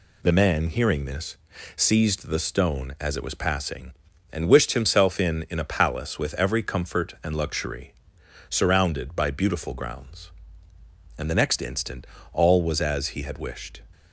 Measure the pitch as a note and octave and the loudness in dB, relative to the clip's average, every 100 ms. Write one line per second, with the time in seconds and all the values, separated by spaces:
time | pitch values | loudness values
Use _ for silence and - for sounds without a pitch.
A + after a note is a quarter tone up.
0 | _ _ F2 F2 G2+ D#2+ D#2+ F2 A#2 D2 | _ _ 4 6 4 4 0 2 2 2
1 | C#2 C2+ - - _ - - - - A2 | -2 -8 -10 -14 _ -20 -18 -2 2 4
2 | A2 G2 - D#2+ - - F2+ C2+ C2 C2+ | 4 2 -2 -2 0 0 2 0 -6 -6
3 | D2 C#2 - - D#2+ C#2+ - C#2 B1+ - | -6 -4 -6 -4 -4 -4 -6 -10 -14 -18
4 | _ _ _ D#2+ E2 C#3+ - B2 A2 G#2 | _ _ _ -4 6 6 6 0 2 4
5 | F#2+ - F2+ D#2+ D#2 E2 D2 - D#2+ B1+ | 4 2 0 -2 -4 -6 -6 0 0 0
6 | C#2 - D2+ - F#2+ A2+ G#2+ F2+ F2 F2+ | -8 -6 -6 0 0 0 -2 -4 -2 -4
7 | E2 - D#2 D#2 D2 - A#1 A#1 - _ | -4 -8 -6 -4 -4 -4 -8 -10 -14 _
8 | _ _ _ - - - F#2 F#2+ F#2 D2 | _ _ _ -20 -8 0 4 4 4 0
9 | C2 D#2+ D2 C#2 G2 - - B1+ B1 B1 | -4 -2 -2 0 0 0 -6 -8 -8 -10
10 | C2+ - - - - - - - - - | -14 -18 -18 -20 -20 -20 -20 -20 -20 -20
11 | - - D2+ E2+ C#3 - B1+ C2+ - B1+ | -20 -6 0 2 2 0 -4 -6 -8 -10
12 | - - - D2+ F2 F#2 E2 D#2 D2+ C#2+ | -12 -20 -8 4 6 6 4 0 0 -2
13 | C#2+ C#2+ C#2+ - B1+ - - - - - | -4 -6 -8 -6 -8 -8 -14 -16 -20 -20
14 | - | -20